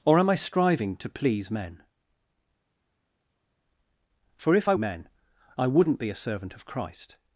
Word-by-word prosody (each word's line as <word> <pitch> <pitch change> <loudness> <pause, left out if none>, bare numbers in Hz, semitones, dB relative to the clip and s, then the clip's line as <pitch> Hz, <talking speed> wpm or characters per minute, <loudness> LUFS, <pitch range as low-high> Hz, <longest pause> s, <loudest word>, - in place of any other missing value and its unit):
Or 155 +2 +7
am 185 +2 +4
I 195 - +5
striving 170 - +1
to - - -9
please 110 -8 -2
men? 95 -6 -7 2.5
For 160 +3 +3
if 200 0 +4
I 200 - +6
men, 90 -6 -5 0.5
I 130 0 +1
wouldn't 160 +5 +4
be 110 -3 -4
a - - -8
servant 100 -5 -7
of - - -19
Christ. - - -10
125 Hz, 145 wpm, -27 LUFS, -, 2.5 s, Or